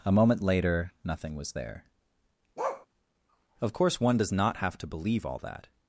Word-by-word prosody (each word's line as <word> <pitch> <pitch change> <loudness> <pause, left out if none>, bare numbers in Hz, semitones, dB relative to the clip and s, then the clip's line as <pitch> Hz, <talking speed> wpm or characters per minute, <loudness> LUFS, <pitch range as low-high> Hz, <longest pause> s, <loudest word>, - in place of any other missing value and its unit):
A 100 - +1
moment 110 +3 +7
later 90 -2 +2
nothing 75 -1 -6
was 70 -1 -6
there. - - -9 1.8
Of 115 -2 -1
course 180 -1 +3
one 120 0 +4
does 105 -4 +2
not 100 +1 +2
have - - -2
to - - -9
believe 105 +7 -2
all 65 - -6
that. - - -12
100 Hz, 165 wpm, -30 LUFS, 85-115 Hz, 1.8 s, moment